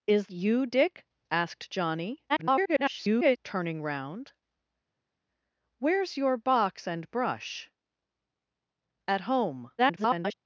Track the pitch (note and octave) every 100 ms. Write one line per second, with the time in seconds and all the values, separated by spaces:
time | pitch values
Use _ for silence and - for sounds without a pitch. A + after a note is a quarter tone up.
0 | - G#3 G3+ F3+ G3+ A#3 C4 B3 E4+ -
1 | _ _ _ E3 E3+ - - G3 E3+ D#3+
2 | F3+ C4+ _ D4+ E3 C#4 F#4+ D#4 C4+ -
3 | G3+ A3+ D4+ B3 - F#3+ E3+ D#3+ D3+ C#3+
4 | C3+ G3 C#4 _ _ _ _ _ _ _
5 | _ _ _ _ _ _ _ _ C#4 F#4+
6 | F#4 - C4+ B3+ C4 C4 G3 - - E3+
7 | E3 A#3+ A#3 A2+ - - - _ _ _
8 | _ _ _ _ _ _ _ _ _ _
9 | - G3 F#3 C4 G3 C3 A#2+ - B3+ E3
10 | A#3 F3 F#3 -